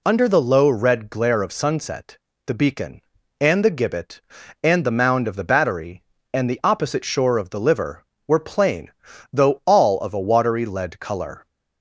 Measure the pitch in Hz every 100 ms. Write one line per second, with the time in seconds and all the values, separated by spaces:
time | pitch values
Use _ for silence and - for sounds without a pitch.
0 | 190 226 247 180 120 131 143 113 123 120
1 | 107 107 117 113 95 - 147 156 - 78
2 | - - _ _ - 110 143 - 80 -
3 | _ _ _ _ 147 185 214 147 110 87
4 | - - _ - - - 156 175 127 113
5 | 127 127 110 95 87 135 139 90 82 92
6 | _ _ _ 135 123 127 185 - 143 139
7 | - - 127 117 90 104 117 131 78 -
8 | _ _ - 156 156 - 196 87 - _
9 | - - - 127 139 139 - 202 117 95
10 | 98 101 95 113 117 113 113 95 90 -
11 | - 98 76 - _ _ _ _